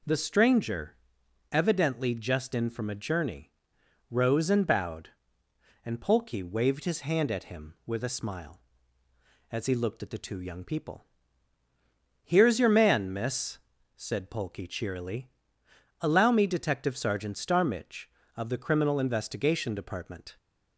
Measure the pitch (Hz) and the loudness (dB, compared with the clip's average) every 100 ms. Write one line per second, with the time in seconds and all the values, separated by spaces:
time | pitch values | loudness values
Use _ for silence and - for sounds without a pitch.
0 | - 151 - 202 240 247 - 90 76 _ | -2 -2 0 4 6 4 2 -6 -6 _
1 | _ _ _ _ _ 151 180 190 156 123 | _ _ _ _ _ 0 2 2 2 0
2 | 127 117 110 131 - 123 117 117 107 104 | -2 -2 -2 -2 -2 -2 -2 -2 -6 -6
3 | - 165 147 73 - _ _ _ _ _ | -2 -2 -2 -6 -16 _ _ _ _ _
4 | _ 120 127 147 165 202 175 104 87 80 | _ 2 4 4 4 2 4 0 0 -8
5 | - _ _ _ _ _ _ _ 120 117 | -14 _ _ _ _ _ _ _ -8 -6
6 | - 226 233 104 87 104 127 139 175 165 | 2 0 0 -6 -4 2 2 2 -4 -6
7 | 135 165 143 95 - 82 76 - - 113 | -2 0 0 -2 -6 -14 -14 -16 -6 -4
8 | 120 - 110 92 76 - _ _ _ _ | -4 -4 -6 -8 -12 -20 _ _ _ _
9 | _ _ _ _ _ 113 120 123 117 - | _ _ _ _ _ -6 -2 0 0 -4
10 | - 110 - 95 90 87 90 156 - - | -10 -8 -8 -8 -8 -10 -6 -8 -8 -14
11 | _ _ _ _ _ _ _ _ _ _ | _ _ _ _ _ _ _ _ _ _
12 | _ _ _ 175 233 226 240 214 220 120 | _ _ _ 6 6 6 4 6 6 4
13 | 95 98 120 - - - _ _ _ _ | 0 -2 -4 -4 -8 -12 _ _ _ _
14 | - 107 95 113 92 - 90 - 104 92 | -4 -4 -4 -6 -6 -8 -10 -6 -4 -4
15 | 90 113 127 _ _ _ _ _ _ _ | -6 -8 -10 _ _ _ _ _ _ _
16 | 160 165 226 233 202 180 - 131 143 123 | 2 4 6 4 2 0 -2 -2 -2 -2
17 | 113 101 104 98 - 180 170 92 - - | -2 -2 -4 -8 0 2 2 -2 -8 -18
18 | - _ _ - 117 123 127 151 147 143 | -18 _ _ -8 -4 -4 0 2 2 2
19 | 131 113 - 104 143 165 123 101 - 95 | 0 -2 -4 -2 0 0 -2 -6 -6 -8
20 | - 85 - - _ _ _ | -8 -14 -16 -20 _ _ _